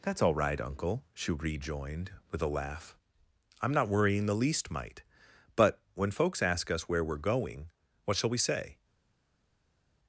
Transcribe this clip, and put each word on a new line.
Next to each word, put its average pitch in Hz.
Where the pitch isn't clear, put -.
"That's 196
all 87
right, 73
Uncle," 82
she -
rejoined, 76
with 76
a 80
laugh. 73
"I'm 127
not 139
worrying 101
the 104
least 131
mite. 64
But 104
when 101
folks 175
ask 87
us 85
where 85
we're 78
going, 78
what 101
shall 120
we 120
say?" -